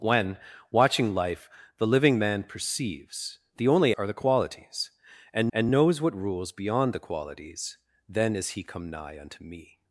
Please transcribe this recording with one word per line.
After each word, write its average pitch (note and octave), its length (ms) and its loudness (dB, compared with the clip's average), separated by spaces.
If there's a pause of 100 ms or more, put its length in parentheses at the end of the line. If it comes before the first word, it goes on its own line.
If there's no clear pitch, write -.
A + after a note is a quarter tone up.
When, A2 360 0 (340)
watching A#2+ 420 4
life, F2 340 -2 (300)
the A2+ 80 2
living C3 320 6
man G#2 240 2
perceives - 960 -8 (200)
The A#2 100 2
only D3 320 6
are G2+ 80 -4
the G#2 60 -6
Qualities, - 800 -2 (420)
And A2+ 200 0
And A2+ 180 0
knows D3+ 320 4
what D#3 140 0
rules F#2+ 360 -4
beyond A2+ 420 -2
the - 120 -8
Qualities, D2+ 720 -10 (320)
Then A2 260 0
is F#2 140 -4
he F#2+ 140 -8
come F2 260 -12
nigh D2+ 300 -12
unto D2 240 -18
Me! E2 340 -18 (120)